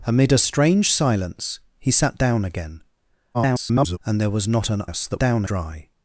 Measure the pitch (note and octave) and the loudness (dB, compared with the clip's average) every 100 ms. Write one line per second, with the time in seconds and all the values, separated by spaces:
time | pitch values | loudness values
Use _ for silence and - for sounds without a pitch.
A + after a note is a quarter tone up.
0 | - A#2+ C3+ C3+ - - D3+ G3 G3+ - | 2 2 4 4 2 2 2 4 2 0
1 | C#3+ G#2 F2+ - - - _ _ C3 B2 | 0 0 -2 -8 -12 -14 _ _ -2 0
2 | C#3+ - B2+ A#2 F#2+ F2 D#2+ D#2+ _ _ | 0 0 0 0 -2 -6 -10 -14 _ _
3 | _ _ _ A#2+ C3 B2+ - A#2+ A2+ F2+ | _ _ _ -2 0 0 2 2 2 -2
4 | - G#2+ G#2 G#2+ G2+ A2+ G2+ G#2 - - | -2 0 0 0 0 0 0 -4 -4 -10
5 | - - B2+ A#2 F#2+ F#2+ D#2+ D#2 - _ | -8 -2 0 0 -2 -4 -6 -12 -18 _